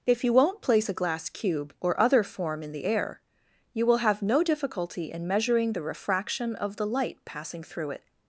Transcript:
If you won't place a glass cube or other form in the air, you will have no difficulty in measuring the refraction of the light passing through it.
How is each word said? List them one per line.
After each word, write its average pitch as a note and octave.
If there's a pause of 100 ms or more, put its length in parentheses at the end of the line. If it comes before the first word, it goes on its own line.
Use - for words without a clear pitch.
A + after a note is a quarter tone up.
If A#3+
you A#3+
won't D4
place A3
a F#3+
glass E3+
cube D3+
or F3+
other A#3+
form D#3
in D3+
the D3
air, - (520)
you A3+
will A#3+
have G#3+
no A3+
difficulty G3
in E3+
measuring A3+
the F3+
refraction G3
of G3+
the G#3
light A3
passing D#3+
through D#3
it. - (240)